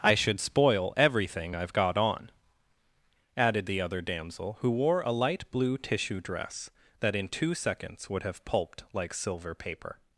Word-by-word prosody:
I 105 - +9
should 105 -1 +3
spoil 105 -10 +4
everything 100 - +3
I've 90 +1 -5
got 95 -2 +3
on!" 110 -2 +1 1.1
added 110 -5 +4
the 95 0 -1
other 90 +1 -3
damsel, 85 +4 -6
who 125 - +3
wore 155 +9 +3
a 120 - -1
light 130 +10 0
blue 130 +1 +1
tissue 105 -6 -2
dress, - - -7 0.3
that 105 -1 +2
in 100 -1 -1
two 160 - -1
seconds - - -4
would - - -3
have - - -7
pulped - - -2
like - - -4
silver 85 -1 -5
paper. - - -9
105 Hz, 165 wpm, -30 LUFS, 90-125 Hz, 1.1 s, I